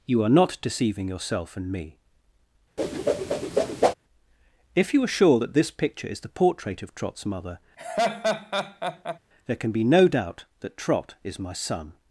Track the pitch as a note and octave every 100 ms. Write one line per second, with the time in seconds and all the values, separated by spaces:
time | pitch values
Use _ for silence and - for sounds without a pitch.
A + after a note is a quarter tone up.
0 | - A#2+ G#2+ D3+ F3+ - B2 - A#2 G2+
1 | F#2+ F#2 - G#2 E2 - F#2 F#2+ D#2+ _
2 | _ _ _ _ _ _ _ - - -
3 | - - - - - - - - - -
4 | _ _ _ _ _ _ _ - G3 C#4+
5 | B3+ - F#3 A#2+ A#2+ D3 D#3 - D3+ -
6 | - - - - F3+ - G#2+ F#2 G#2 -
7 | G2 - G#2 F#2+ F2 F2 _ - - -
8 | A3+ A3 A3 G3+ - G3 G3 - F3 D#3
9 | - D#3+ _ _ - A#2 A#2 A2 A2 F3
10 | F3+ C#3 F2 - - _ - - - A2+
11 | - - G2 F#2 F2+ E2+ - G2 D2+ -
12 | _